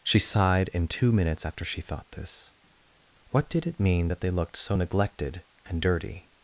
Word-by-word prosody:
She - - +6
sighed 95 -1 +5
in 85 -1 -2
two 120 +9 +2
minutes 85 -8 +1
after - - -7
she - - -4
thought - - -11
this. - - -7 0.8
What 135 +3 +1
did 170 0 -1
it 170 -9 -5
mean 90 -3 +2
that 90 +1 -3
they 90 - -1
looked 85 -2 -3
so 100 - +1
neglected 95 -1 -2 0.2
and 85 -2 -5
dirty? 90 +1 -2
90 Hz, 185 wpm, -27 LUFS, 85-100 Hz, 0.8 s, She